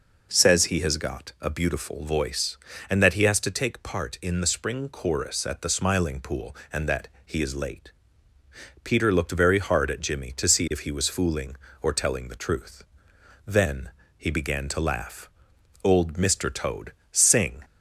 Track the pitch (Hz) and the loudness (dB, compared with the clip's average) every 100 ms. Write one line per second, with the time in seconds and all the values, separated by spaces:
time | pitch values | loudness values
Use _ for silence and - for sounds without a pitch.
0 | _ _ _ - 98 87 - 85 80 80 | _ _ _ 4 6 6 4 0 -2 -2
1 | 65 69 - _ 76 76 87 71 - 73 | -4 -8 -16 _ -6 -2 -2 -2 -6 -10
2 | 76 76 67 - - - - - - 98 | -2 -2 0 -2 -6 -6 -18 -18 -2 6
3 | 95 92 104 104 - - 120 - - 104 | 6 6 4 4 -2 -2 -4 -4 -8 -6
4 | 67 - 87 87 - - - 127 139 - | -6 -6 -4 0 0 -2 -4 -6 -8 -4
5 | 90 73 - - - 69 - - 92 95 | -2 -2 -2 -6 -6 -6 -4 0 2 2
6 | 82 67 - 69 55 - - 76 76 71 | 0 -4 -6 -8 -8 -16 -10 -4 -2 -2
7 | - _ - 78 69 69 69 58 - _ | -6 _ -6 -4 -2 -4 -6 -8 -20 _
8 | _ _ _ _ _ - - - - 117 | _ _ _ _ _ -20 -20 -18 -2 2
9 | 113 90 80 87 87 98 95 85 69 69 | 4 2 2 4 4 4 2 0 0 -4
10 | - 73 62 64 92 - 82 78 - 71 | -4 -6 -6 -4 2 2 0 -4 -6 -4
11 | - - 87 76 67 65 - - 76 69 | -4 0 0 0 -6 -14 -20 -4 -2 0
12 | 73 65 62 - - 64 - - - _ | -2 -4 -8 -8 -4 -4 -4 -20 -20 _
13 | _ _ - - - 101 82 67 64 - | _ _ -20 -18 2 2 2 -2 -10 -16
14 | _ _ 82 76 71 69 73 78 80 62 | _ _ -4 -2 -2 -4 -4 -2 -2 -2
15 | - - - _ _ _ _ _ 98 90 | -8 -16 -20 _ _ _ _ _ 4 4
16 | 85 82 95 - 65 - 69 52 - _ | 4 0 0 2 -2 -4 -6 -6 -12 _
17 | _ - - 123 73 64 - _ | _ 2 6 6 4 -4 -20 _